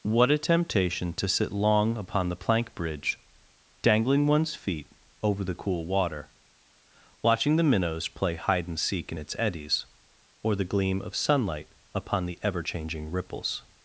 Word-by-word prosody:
What 120 +5 +5
a 150 - +6
temptation 110 - +1
to 100 - -2
sit 95 - +2
long 105 +2 +3
upon 95 -3 -2
the 90 - -3
plank 115 +5 0
bridge, 80 -3 -3 0.6
dangling 125 +6 +4
one's 150 +1 +3
feet 80 -7 -5 0.3
over 100 -2 +1
the 90 -1 -3
cool 85 -2 -3
water, 85 -5 -1 0.9
watching 115 +7 +4
the 165 - +4
minnows 85 - +2
play 85 +1 -2
hide 90 +1 0
and 85 -1 -4
seek 90 -3 -1
in 80 - -5
its 75 - -6
eddies 85 -10 0 0.6
or 110 -1 +2
the 100 -1 -1
gleam 95 0 0
of 100 - -8
sunlight 105 - +1 0.3
upon 95 -3 -1
the 90 -1 -6
ever 95 -5 -1
changing 80 -1 -5
ripples. 90 +1 -4
95 Hz, 160 wpm, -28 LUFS, 85-115 Hz, 0.9 s, a